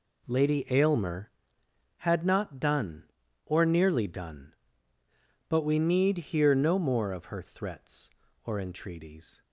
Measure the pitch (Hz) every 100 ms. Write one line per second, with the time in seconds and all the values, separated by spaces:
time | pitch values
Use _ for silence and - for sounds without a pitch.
0 | _ _ - 127 143 147 - 131 156 139
1 | 90 87 104 _ _ _ _ _ _ _
2 | 175 170 175 190 208 131 147 147 98 78
3 | - _ _ _ - 156 165 170 190 147
4 | 101 95 85 73 69 _ _ _ _ _
5 | _ _ _ _ _ 160 151 156 160 180
6 | 190 180 - 156 147 135 151 190 156 120
7 | 104 90 - 101 - - 98 82 - -
8 | - _ _ _ - 104 92 87 98 85
9 | 78 78 - - _